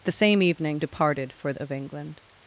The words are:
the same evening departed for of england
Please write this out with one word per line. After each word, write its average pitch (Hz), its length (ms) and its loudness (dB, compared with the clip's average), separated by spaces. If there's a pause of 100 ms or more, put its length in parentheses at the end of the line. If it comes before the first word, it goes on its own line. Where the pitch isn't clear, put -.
the 185 80 0
same 208 300 4
evening 160 380 2
departed 147 580 -2
for 143 200 -6
of 139 140 -8
england 147 500 -10 (260)